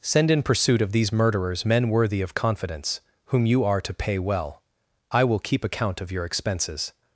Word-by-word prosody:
Send 155 +1 +4
in 155 -2 +4
pursuit 125 -2 +3
of 105 -2 -1
these 115 -3 +2
murderers 100 -5 +1
men 115 +1 +3
worthy 110 -3 +1
of 95 - -8
confidence, 95 -9 -2 0.2
whom 125 -3 +1
you 125 +3 +3
are 100 -2 +1
to 95 +1 -6
pay 100 +2 -3
well; 95 -6 -4 0.5
I 120 +2 +4
will 115 -4 +3
keep 135 +7 -2
account 105 -2 -3
of 95 -1 -9
your 90 -2 -4
expenses. 90 +1 -3
105 Hz, 195 wpm, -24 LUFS, 95-115 Hz, 0.5 s, Send